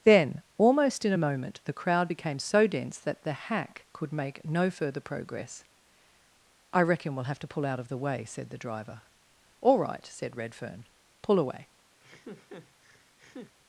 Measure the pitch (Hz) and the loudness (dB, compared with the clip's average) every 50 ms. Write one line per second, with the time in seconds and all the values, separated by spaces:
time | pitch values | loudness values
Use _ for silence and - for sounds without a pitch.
0 | _ 220 214 190 151 123 - 143 - _ _ - 208 240 262 294 294 269 - - | _ 10 10 10 8 4 -2 -8 -12 _ _ 4 6 6 6 6 4 2 0 0
1 | - 208 190 175 160 147 139 131 127 170 - - _ - 139 - - 185 175 175 | 0 2 2 2 2 2 0 -2 -4 -8 -10 -8 _ -8 -8 -4 0 2 2 2
2 | 180 165 170 - - 165 143 135 - - - 208 220 214 175 135 123 123 - - | 2 0 -4 -4 -4 -6 -4 -4 -4 2 4 4 4 4 2 -2 -4 -6 -10 -6
3 | - 151 147 - - 160 139 - - - 226 196 147 - - - - _ - - | -6 -6 -6 -4 -4 -6 -6 -6 -6 -4 -4 -4 -4 -6 -12 -20 -20 _ -10 -8
4 | 165 139 151 151 139 139 - - - 160 151 170 180 185 180 - 165 139 135 147 | -8 -6 -4 -4 -4 -6 -8 -10 -6 -2 0 2 2 0 0 -2 -4 -4 -4 -6
5 | - - 143 - - - - 107 - - - - - _ _ _ _ _ _ _ | -8 -6 -8 -8 -6 -8 -8 -10 -8 -10 -14 -18 -18 _ _ _ _ _ _ _
6 | _ _ _ _ _ _ _ _ _ _ _ _ _ _ - 185 175 165 175 - | _ _ _ _ _ _ _ _ _ _ _ _ _ _ 2 2 4 4 2 0
7 | - 156 135 131 123 127 139 - - - - 160 143 139 131 123 123 117 139 123 | -2 -8 -6 -6 -6 -6 -6 -8 -10 -8 -4 -4 -2 -2 -2 -4 -6 -8 -8 -4
8 | 135 143 131 113 113 - - - 123 117 127 123 - 123 110 110 107 - 117 110 | -4 -4 -4 -4 -6 -10 -10 -12 -12 -12 -14 -12 -10 -8 -8 -8 -10 -12 -16 -18
9 | - _ _ _ _ _ _ _ _ _ _ _ - 240 269 214 151 - - - | -18 _ _ _ _ _ _ _ _ _ _ _ 4 4 6 6 2 -2 -4 -8
10 | - - - - 131 123 123 123 113 117 - - 120 117 - 98 117 _ _ _ | -12 -16 -12 -10 -10 -10 -8 -8 -10 -10 -10 -10 -12 -12 -12 -14 -18 _ _ _
11 | _ _ _ _ - - 202 185 143 123 - - - _ _ _ _ _ _ _ | _ _ _ _ 2 4 4 4 4 0 -4 -10 -14 _ _ _ _ _ _ _
12 | _ - - - _ 233 190 - - _ - 175 - _ _ _ _ - - _ | _ -20 -20 -20 _ -18 -18 -18 -18 _ -20 -20 -20 _ _ _ _ -20 -20 _
13 | _ _ _ _ - - - 262 - - _ _ _ | _ _ _ _ -20 -20 -18 -18 -18 -18 _ _ _